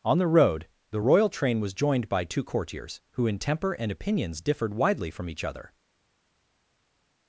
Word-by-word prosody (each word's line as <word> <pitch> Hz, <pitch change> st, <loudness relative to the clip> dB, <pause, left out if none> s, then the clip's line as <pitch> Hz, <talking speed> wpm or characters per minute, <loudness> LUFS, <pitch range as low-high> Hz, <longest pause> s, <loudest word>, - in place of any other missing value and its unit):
On -, -, +3 dB
the 185 Hz, -, +3 dB
road 100 Hz, -, +5 dB, 0.2 s
the 105 Hz, -, -2 dB
royal 185 Hz, -, +5 dB
train 120 Hz, -9 st, 0 dB
was 100 Hz, -2 st, -4 dB
joined 130 Hz, +1 st, 0 dB
by -, -, 0 dB
two -, -, -3 dB
courtiers -, -, -6 dB
who 120 Hz, -2 st, 0 dB
in 100 Hz, -2 st, -2 dB
temper 155 Hz, -, -1 dB
and 115 Hz, -9 st, -4 dB
opinions 95 Hz, -, -3 dB
differed 115 Hz, -6 st, -1 dB
widely 95 Hz, -, +1 dB
from 90 Hz, +1 st, -8 dB
each 80 Hz, -, -8 dB
other. -, -, -8 dB
115 Hz, 175 wpm, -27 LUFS, 95-150 Hz, 0.2 s, road